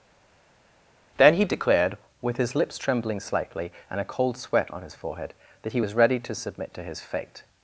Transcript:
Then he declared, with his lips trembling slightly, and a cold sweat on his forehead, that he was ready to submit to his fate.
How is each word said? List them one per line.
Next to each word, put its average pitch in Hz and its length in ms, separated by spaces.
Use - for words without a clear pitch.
Then 147 180
he 196 100
declared, 95 520
with 120 160
his 120 180
lips - 220
trembling 110 420
slightly, 87 500
and 98 100
a 98 60
cold 127 320
sweat - 320
on 90 120
his 78 120
forehead, 80 400
that 110 120
he 123 80
was 104 140
ready 120 260
to 120 160
submit - 380
to 90 100
his 82 160
fate. - 440